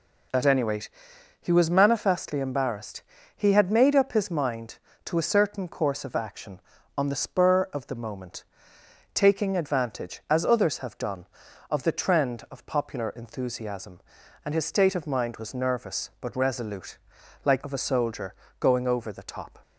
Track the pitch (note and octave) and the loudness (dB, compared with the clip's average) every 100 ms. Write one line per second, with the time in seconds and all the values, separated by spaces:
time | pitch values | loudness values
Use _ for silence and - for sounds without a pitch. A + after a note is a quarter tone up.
0 | _ _ _ B2+ C#3 C3+ A2+ G#2+ - - | _ _ _ 2 4 2 0 -2 -6 -18
1 | - - - _ - F3 D#3+ F3+ G#3 A3+ | -20 -20 -20 _ 2 4 4 6 6 4
2 | G3+ F3+ - D3 C3+ C3 C3 G#2 - - | 2 0 -2 -4 -2 0 -2 -4 -10 -18
3 | _ - - _ G3+ G3 F#3 G#3+ C#4 C#4 | _ -20 -20 _ 4 4 4 4 6 4
4 | C4 A3 G3 E3 C3 A#2 A2+ - _ _ | 2 0 0 -2 -2 -4 -12 -16 _ _
5 | - E3 D#3 G#3 G#3 - F3+ - D3 C3+ | -4 -2 2 2 2 -2 -10 0 0 0
6 | B2+ - A2 - - F#2 _ _ _ - | -4 -4 -4 -10 -14 -16 _ _ _ -2
7 | C#3+ C#3 - - F3+ F#3 - C#3+ - A#2 | -2 -2 -2 2 4 4 0 -6 -8 -6
8 | A2+ G2 F#2 - _ _ _ - - _ | -6 -8 -12 -16 _ _ _ -20 -20 _
9 | _ - G3+ G3 G3 F#3+ D3 C#3 A#2+ - | _ 4 4 4 -2 -2 0 0 -2 -6
10 | F2+ - _ E3 F3 A#3 F3 - A#2+ - | -10 -12 _ 0 4 4 2 0 -8 -4
11 | A2 F#2+ F#2+ - - - - D3 E3 - | -4 -4 -10 -20 -20 -20 -4 -2 0 -2
12 | - F3 C3 A#2 - - - D3+ - B2+ | 2 2 2 -4 -10 -18 -4 -4 -2 -4
13 | A2 - A#2 - B2 - A2 G2 G#2 F2+ | -4 -6 -12 -6 -6 -6 -6 -8 -10 -18
14 | _ - - - D3+ D#3+ D3+ - F#3+ F#3 | _ -20 -20 -12 -4 -2 -2 2 2 2
15 | D3+ C3 A#2+ - A2+ B2+ B2+ B2 G2 - | -2 -2 -2 -6 -10 -4 -2 -2 -6 -10
16 | - _ B2 B2+ C3 B2 A2 G2 - - | -10 _ -8 -2 -2 -2 -6 -6 -10 -18
17 | _ _ - - C#3+ C3+ C#3+ C3+ - B2+ | _ _ -20 -4 0 0 0 -6 0 0
18 | A#2 A2 F#2+ - - _ C3+ B2+ B2+ B2 | 0 -2 -10 -10 -20 _ 2 2 2 -2
19 | A2+ G2+ - - - - _ | -2 -10 -12 -12 -12 -14 _